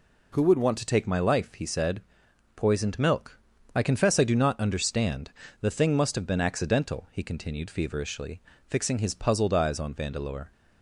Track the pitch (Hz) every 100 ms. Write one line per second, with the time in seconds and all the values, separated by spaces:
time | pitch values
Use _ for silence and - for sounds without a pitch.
0 | _ _ _ - 160 156 123 113 - 113
1 | 98 90 90 135 - - 80 - 80 95
2 | - _ _ _ _ - 107 104 104 95
3 | 135 147 - - _ _ - 127 117 139
4 | 196 - 120 120 139 - 107 90 - 113
5 | 107 67 76 - - _ 107 - 160 147
6 | 147 - 87 90 90 - 80 123 151 -
7 | - - - 87 - 76 80 - 76 76
8 | 73 - 73 80 - - _ 131 - 123
9 | 104 - - 110 104 90 78 76 76 69
10 | 73 71 69 67 69 _ _ _